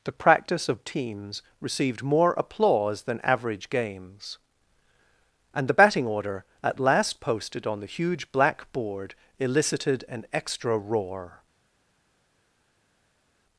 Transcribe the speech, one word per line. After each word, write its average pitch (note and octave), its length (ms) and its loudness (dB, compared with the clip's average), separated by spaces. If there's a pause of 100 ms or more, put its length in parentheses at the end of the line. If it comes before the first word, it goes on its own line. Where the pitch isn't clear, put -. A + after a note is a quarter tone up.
The - 80 -8
practice - 560 4
of B2 180 -2
teams G#2 580 -8 (180)
received C3 420 -2
more D#3 320 4
applause G#2+ 680 0
than A#2 200 -6
average A#2 460 -2
games; G2+ 720 -6 (1160)
and C#3 140 -2
the - 60 0
batting G3 320 6
order, G2+ 380 -4 (180)
at - 160 -2
last C#3 400 2
posted - 480 -4
on G#2+ 140 -4
the G2+ 60 -10
huge E3+ 440 -4
black C3+ 420 2
board, G2 420 -6 (240)
elicited C3+ 680 0
an A#2 240 -12
extra A#2 460 -4
roar. F#2+ 600 -4 (2250)